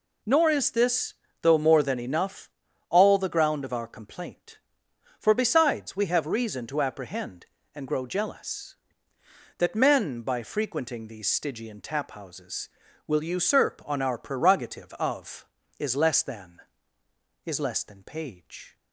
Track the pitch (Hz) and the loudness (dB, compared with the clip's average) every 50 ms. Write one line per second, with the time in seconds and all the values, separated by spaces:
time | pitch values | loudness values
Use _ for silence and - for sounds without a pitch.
0 | _ _ _ _ _ 202 254 311 339 311 302 285 - - - 233 240 254 - - | _ _ _ _ _ 2 4 4 6 4 4 2 0 0 2 2 2 2 2 -4
1 | - - - _ _ _ _ _ - 165 160 156 151 156 160 156 143 139 131 123 | -6 -8 -12 _ _ _ _ _ 6 6 6 6 6 6 6 6 4 2 -2 -2
2 | 120 123 143 160 185 196 - - - _ _ _ _ _ _ _ _ _ 165 175 | -2 -2 0 -2 -2 -2 -6 -16 -20 _ _ _ _ _ _ _ _ _ 6 6
3 | 196 202 202 190 190 175 - 165 156 151 156 147 135 123 123 117 117 110 - 127 | 8 8 6 4 2 0 2 2 2 2 0 -2 -4 -4 -4 -4 -4 -8 -10 -16
4 | 107 - - - 180 135 98 _ _ - - _ _ _ _ _ _ _ _ _ | -14 -14 -10 -10 -10 -10 -10 _ _ -20 -20 _ _ _ _ _ _ _ _ _
5 | _ _ _ _ - 214 214 202 254 - - 330 320 294 139 104 95 - - 185 | _ _ _ _ 2 4 4 4 2 4 4 4 4 4 0 -2 -6 -8 -2 -2
6 | 202 151 175 170 135 151 190 240 247 208 143 127 117 117 135 151 143 135 - - | 0 2 2 0 2 2 -2 0 0 -2 -2 -6 -6 -2 0 0 0 0 -2 -6
7 | 127 110 170 226 208 120 92 90 - _ _ _ _ _ _ 147 139 127 151 131 | -8 -6 -6 -6 -6 -6 -10 -16 -20 _ _ _ _ _ _ -12 -6 -4 -2 -4
8 | 131 123 - 190 220 180 - - - - - - - - - _ _ _ _ _ | -4 -4 -4 -4 -4 -4 -8 -12 -12 -12 -12 -10 -12 -16 -20 _ _ _ _ _
9 | _ _ _ _ _ _ - - - _ _ _ 175 170 - 214 254 285 294 269 | _ _ _ _ _ _ -20 -20 -20 _ _ _ -2 0 2 2 4 4 4 4
10 | 214 156 123 120 113 123 127 123 110 - - 208 220 - - 156 127 - 127 113 | 2 -2 -6 -6 -4 -4 -4 -4 -4 -6 -4 -4 -4 -2 -4 -6 -6 -6 -8 -10
11 | 113 107 113 110 113 - - - - 147 123 113 117 110 104 104 - - 156 151 | -10 -12 -12 -8 -4 -4 -4 -2 -4 -6 -6 -6 -10 -12 -12 -14 -10 -6 -4 -4
12 | 143 - - 104 101 92 87 - 87 - - - - - _ _ _ _ _ _ | -4 -6 -12 -14 -14 -14 -16 -18 -16 -12 -12 -12 -12 -12 _ _ _ _ _ _
13 | _ - 151 151 156 165 175 185 - - - 277 226 131 - - - - 147 135 | _ 0 0 0 0 -2 -4 -2 -2 2 2 2 2 2 -2 -10 -8 -6 -4 -2
14 | 135 131 123 113 - - 139 127 143 180 196 160 120 - - 98 - - - - | -2 -2 -2 -4 -6 -8 -4 2 4 4 4 4 0 -10 -10 -14 -14 -16 -8 -4
15 | 160 143 117 95 90 - - - - _ _ _ _ _ _ _ 151 131 123 139 | -4 -4 -4 -6 -10 -14 -18 -18 -20 _ _ _ _ _ _ _ -4 -2 0 2
16 | 156 160 147 - - - 120 104 92 87 87 87 - _ _ _ _ _ _ _ | 2 2 2 0 -2 -4 -10 -10 -14 -18 -20 -20 -20 _ _ _ _ _ _ _
17 | _ _ _ _ _ _ _ _ _ 165 147 135 147 127 107 - - - 101 98 | _ _ _ _ _ _ _ _ _ -6 -4 -2 -2 -2 -2 -4 -8 -8 -16 -18
18 | 95 - - 160 160 131 92 87 _ _ - - - - _ _ _ _ | -18 -10 -8 -8 -8 -8 -10 -14 _ _ -20 -20 -20 -20 _ _ _ _